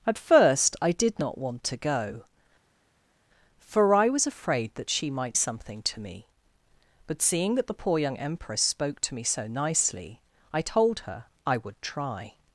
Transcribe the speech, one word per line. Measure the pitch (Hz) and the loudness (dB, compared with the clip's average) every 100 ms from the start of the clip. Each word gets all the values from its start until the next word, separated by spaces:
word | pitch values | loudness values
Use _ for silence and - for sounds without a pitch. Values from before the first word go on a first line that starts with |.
At | - 220 | -2 -4
first | - 320 170 135 - - | 6 8 8 6 0 2
I | 170 | 0
did | 170 233 - | 2 0 0
not | 143 - | -4 -4
want | 131 120 | -6 -6
to | - 123 | -8 -4
go, | 151 135 104 110 - _ _ _ _ _ _ _ _ _ _ _ _ _ | -2 -2 -4 -8 -16 _ _ _ _ _ _ _ _ _ _ _ _ _
for | - 214 202 | -2 4 6
I | 202 226 | 6 4
was | 277 285 | 2 -2
afraid | - - 131 110 | -4 -2 -2 -2
that | - - | -8 -6
she | - 151 | -4 -2
might | 135 127 | -4 -4
something | - - 117 - 107 | -2 -2 -6 -12 -14
to | - - | -14 -12
me, | 104 95 _ _ _ _ _ _ _ _ | -12 -14 _ _ _ _ _ _ _ _
but | - 156 | -12 -2
seeing | - 175 190 | 0 0 0
that | 254 247 | 0 -2
the | |
poor | 208 202 160 | -6 -2 0
Young | 143 127 | 0 -4
Empress | 143 165 - 107 | -8 -8 -8 -2
spoke | - - 147 143 | -2 -2 -4 -4
to | - | -8
me | 123 | -6
so | 117 - 107 | -4 -4 -6
nicely, | 123 151 160 - - 85 113 _ _ _ | -4 0 0 0 -4 -14 -18 _ _ _
I | 160 | -4
told | 160 226 226 226 | 0 2 2 0
her | - 95 - _ | -8 -12 -14 _
I | - 123 | -2 -2
would | 107 - | -4 -12
try. | - - 139 104 107 _ _ | -10 -6 -6 -6 -10 _ _